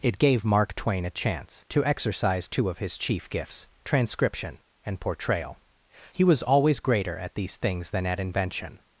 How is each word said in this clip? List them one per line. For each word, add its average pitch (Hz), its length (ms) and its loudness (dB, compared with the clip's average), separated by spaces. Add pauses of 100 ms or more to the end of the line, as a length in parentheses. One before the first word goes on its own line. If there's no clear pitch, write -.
It 120 160 0
gave 135 260 4
Mark 104 320 4
Twain 95 300 -2
a 90 60 -4
chance - 580 -4
to - 160 2
exercise 101 640 0
two 107 220 0
of 85 100 -8
his 98 180 -4
chief - 320 -2
gifts - 380 -6 (160)
transcription 117 760 0 (280)
and 98 140 -6
portrayal. 87 600 -4 (520)
He - 120 0
was 175 200 6
always 139 360 4
greater 95 380 0
at 90 180 -8
these 95 220 -4
things 90 340 -2
than 92 140 -2
at 90 140 -2
invention. 92 600 -4 (220)